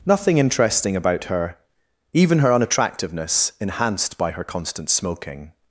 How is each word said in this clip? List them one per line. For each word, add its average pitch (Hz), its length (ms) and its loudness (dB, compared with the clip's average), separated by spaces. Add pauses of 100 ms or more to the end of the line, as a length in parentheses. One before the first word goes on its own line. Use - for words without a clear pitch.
Nothing 190 320 4
interesting 117 580 2
about 90 300 0
her 85 320 -4 (560)
even 165 260 4
her 139 120 6
unattractiveness 95 1080 0
enhanced 104 560 -4
by 85 140 -2
her 85 120 -10
constant 82 460 -8
smoking. 78 640 -6 (160)